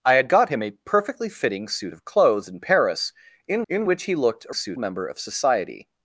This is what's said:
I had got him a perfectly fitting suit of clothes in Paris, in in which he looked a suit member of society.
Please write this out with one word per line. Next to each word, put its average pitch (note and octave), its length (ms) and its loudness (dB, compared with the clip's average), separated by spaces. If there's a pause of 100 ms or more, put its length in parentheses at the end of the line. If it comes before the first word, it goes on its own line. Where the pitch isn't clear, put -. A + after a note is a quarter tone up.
I C3 120 6
had C3 140 4
got F3+ 200 6
him B2 140 -2
a G#2 80 -4
perfectly G#3 580 -2
fitting G#2 380 -4
suit F2+ 260 -8
of - 140 -20
clothes A#2 420 2
in F#2 140 -14
Paris, A#2+ 500 0 (380)
in A3 220 -2
in G3+ 160 -2
which F3+ 180 0
he F#3 120 -2
looked A#2+ 340 0
a B2+ 40 -10
suit G#2+ 260 -6
member F#2+ 280 -4
of C2 140 -10
society. F2+ 680 -2 (160)